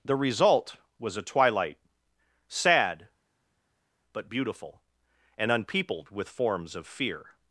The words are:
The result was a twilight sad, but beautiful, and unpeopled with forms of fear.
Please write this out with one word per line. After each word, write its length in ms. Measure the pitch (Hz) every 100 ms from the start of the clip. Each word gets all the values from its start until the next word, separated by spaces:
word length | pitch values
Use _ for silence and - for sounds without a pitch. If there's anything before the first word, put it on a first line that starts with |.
The 120 | -
result 600 | 135 135 110 196 151 - - _ _
was 180 | 113
a 60 | 95
twilight 560 | - 139 127 104 82 73 _ _ _ _ _ _ _
sad, 600 | - 180 160 98 82 92 _ _ _ _ _ _ _ _ _ _
but 200 | 110 101
beautiful, 540 | 117 120 95 78 - _ _ _ _ _ -
and 140 | 110
unpeopled 600 | 120 104 190 185 85 73
with 180 | 101 95
forms 480 | - 120 92 80 90
of 100 | 80
fear. 480 | - 127 80 - _ _